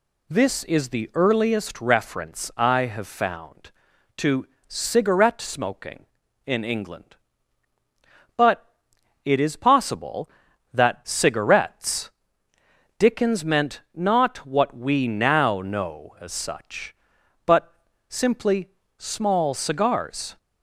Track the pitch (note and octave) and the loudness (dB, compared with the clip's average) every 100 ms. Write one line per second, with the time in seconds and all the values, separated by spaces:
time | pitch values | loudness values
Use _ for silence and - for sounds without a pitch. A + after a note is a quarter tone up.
0 | _ _ _ E3+ C4 - - D#3+ B2+ A#2+ | _ _ _ 2 2 0 -2 -2 -2 -6
1 | G#2+ - F#3 A3 A3 G#3+ - - A#2+ A#2 | -4 2 2 4 2 -2 -4 -6 2 2
2 | - F2+ D#2+ - - - A#2+ B2+ B2+ G#2+ | 2 -10 -10 -10 -12 0 2 2 -2 -6
3 | F#2+ - G2 E2+ D#2+ - - _ _ _ | -12 -4 -4 -4 -14 -20 -20 _ _ _
4 | _ - D3 C3+ - _ _ - - A#3 | _ -4 0 0 -4 _ _ -8 0 2
5 | G3+ F#3 A3+ - - - G2 F#2+ - - | 2 4 2 2 -12 -8 -8 -8 -14 -16
6 | _ _ _ _ - A#2+ A2 A2+ F#2 E2+ | _ _ _ _ -4 -4 -2 -6 -6 -14
7 | - - _ _ _ _ _ _ _ _ | -20 -20 _ _ _ _ _ _ _ _
8 | _ _ _ - A#3 - _ _ _ _ | _ _ _ 2 2 2 _ _ _ _
9 | _ _ - C3+ D3+ - A#3+ C4+ - F#2 | _ _ 0 2 2 2 4 4 2 -8
10 | D2+ F#2+ D3+ _ _ _ _ B2 A#2+ - | -8 -10 -10 _ _ _ _ 2 2 2
11 | - - E3 A2+ G#2+ F#3+ F2 _ - - | -8 0 0 2 4 4 4 _ -8 -8
12 | - _ _ _ _ _ _ _ _ _ | -10 _ _ _ _ _ _ _ _ _
13 | A3 A3+ A#3 A3 D#3 D3+ D3 - _ D#3+ | 2 4 -2 -2 0 0 0 -8 _ -4
14 | F#3 A#3+ B3 - C#3 C#3 C#3 A#2+ B2+ C#3+ | 0 2 0 -4 -4 0 0 -2 -2 0
15 | B2 G#2+ B2 D#3 C3 G2 F#2+ G#2 F2+ D#2 | 0 0 2 4 2 0 -4 -4 -4 -8
16 | D2+ - F2+ - - D2 _ - - _ | -18 -18 -12 -10 -8 -10 _ -16 -16 _
17 | _ _ _ _ - E3+ - _ _ _ | _ _ _ _ 2 2 2 _ _ _
18 | _ - B3+ A#3 G#3 F#3+ F3 _ _ _ | _ -2 -2 0 0 -2 -4 _ _ _
19 | - - G#3+ F#3 D#3 B2+ - D3+ A3 F3+ | -12 -4 0 0 0 -2 -6 -2 0 0
20 | D#2+ - - - _ _ | -6 -12 -14 -16 _ _